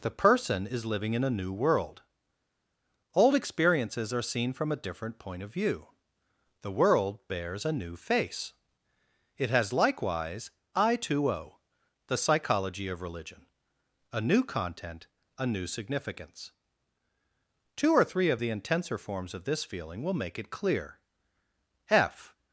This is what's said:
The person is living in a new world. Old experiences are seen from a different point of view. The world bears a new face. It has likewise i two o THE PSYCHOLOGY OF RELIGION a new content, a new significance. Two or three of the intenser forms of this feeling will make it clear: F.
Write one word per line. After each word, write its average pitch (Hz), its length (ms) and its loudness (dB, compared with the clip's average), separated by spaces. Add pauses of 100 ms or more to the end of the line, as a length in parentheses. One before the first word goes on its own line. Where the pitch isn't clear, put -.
The 110 100 -2
person 190 540 4
is 113 220 -6
living 107 280 -2
in 120 120 2
a 135 60 0
new 95 220 -2
world. 110 500 0 (1120)
Old 240 180 8
experiences 135 800 0
are 120 80 0
seen 123 320 -2
from 151 180 -2
a 135 100 -4
different 110 360 -8
point 90 240 -8
of 104 100 -10
view. 151 360 -4 (760)
The 104 100 -6
world 110 560 2
bears 87 380 -6
a 156 60 0
new 87 240 -4
face. - 580 -4 (840)
It 131 120 -2
has 117 240 2
likewise 101 760 0 (240)
i 226 220 2
two 147 320 0
o 78 300 -6 (480)
THE 131 100 0
PSYCHOLOGY 101 720 0
OF 87 120 -6
RELIGION 85 460 -10 (680)
a 117 80 -2
new 170 220 4
content, 85 640 -6 (320)
a 131 80 0
new 98 180 0
significance. 104 880 -8 (1200)
Two 311 160 2
or 262 140 6
three 180 240 2
of 120 100 2
the 117 120 -2
intenser 117 480 -2
forms 92 360 -6
of 90 120 -10
this 151 180 -4
feeling 87 400 -8
will 175 160 -2
make 90 180 -6
it 107 120 -10
clear: 110 500 -2 (880)
F. - 480 2 (160)